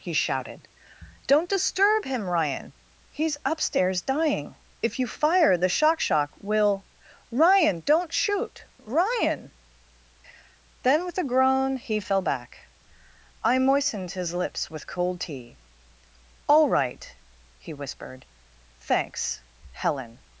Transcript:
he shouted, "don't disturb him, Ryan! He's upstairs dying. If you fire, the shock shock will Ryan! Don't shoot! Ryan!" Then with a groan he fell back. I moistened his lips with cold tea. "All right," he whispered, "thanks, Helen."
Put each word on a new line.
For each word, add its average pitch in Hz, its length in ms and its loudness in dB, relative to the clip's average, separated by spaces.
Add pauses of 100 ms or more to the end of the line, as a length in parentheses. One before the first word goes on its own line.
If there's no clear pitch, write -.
he 170 120 -6
shouted, 131 540 -4 (600)
"don't 311 200 4
disturb 415 580 0
him, 247 220 -2
Ryan! 156 460 -2 (340)
He's 311 380 -4
upstairs 185 560 0
dying. 262 540 -2 (260)
If 226 160 -2
you 254 80 0
fire, 294 520 2
the 180 120 2
shock 311 300 2
shock 151 400 0
will 208 440 0 (460)
Ryan! 277 540 4
Don't 330 280 2
shoot! - 540 -4 (140)
Ryan!" 320 720 -2 (1300)
Then 302 240 2
with 359 140 -4
a 302 100 -4
groan 262 460 2
he 220 240 -4
fell 196 240 0
back. 139 440 -4 (760)
I 254 160 2
moistened 262 500 0
his 175 240 -6
lips - 380 -4
with 160 160 -8
cold 180 340 -2
tea. 127 380 -10 (880)
"All 302 180 6
right," 135 480 -2 (440)
he 160 160 -10
whispered, 135 500 -10 (540)
"thanks, - 640 -2 (260)
Helen." 131 480 -4 (220)